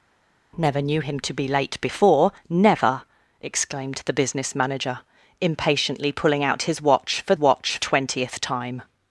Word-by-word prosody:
"Never 145 -4 0
knew 145 +2 -1
him 150 -1 -5
to - - -5
be 140 -1 -4
late 140 0 -1
before 190 +8 +4 0.2
never!" 175 -7 +3 0.4
exclaimed 135 -2 -4
the - - 0
business 135 -2 -2
manager, 130 -1 -2 0.4
impatiently 145 -4 0
pulling 145 -2 +1
out 140 +4 0
his 160 -2 -3
watch 140 -3 +2
for 195 - +4
watch 140 -3 +2
twentieth 130 -2 -1
time. 125 0 -5
140 Hz, 140 wpm, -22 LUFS, 130-150 Hz, 0.4 s, before